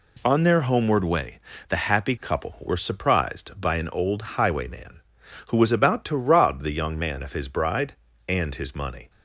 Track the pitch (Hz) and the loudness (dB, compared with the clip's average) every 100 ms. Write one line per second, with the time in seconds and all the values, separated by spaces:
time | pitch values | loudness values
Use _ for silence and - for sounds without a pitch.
0 | _ - - 147 170 170 127 123 113 107 | _ -8 0 2 4 4 4 2 4 2
1 | 87 82 62 - - - - 90 - 104 | 2 -2 -4 -14 -20 -20 -6 -4 0 0
2 | 107 123 - - - - - 87 - 95 | 0 -4 -4 -4 -4 -10 -4 -2 -2 0
3 | 143 107 65 - - 101 90 82 80 85 | 2 2 2 -6 -14 -4 -2 -2 -2 -2
4 | 92 104 110 - 107 76 62 - - - | -2 -2 -6 -2 0 0 -6 -12 -16 -20
5 | _ _ - - - 113 110 113 139 214 | _ _ -20 -20 -2 4 4 6 4 2
6 | - 147 123 170 90 65 73 76 78 80 | -2 -2 4 6 6 2 -4 -2 -2 -2
7 | 82 69 69 80 69 85 80 107 139 - | -4 -6 -8 -8 -4 -2 0 -2 -4 -8
8 | _ _ - 92 80 71 65 73 69 58 | _ _ -4 -2 -2 -4 -8 -6 -8 -8
9 | - _ | -18 _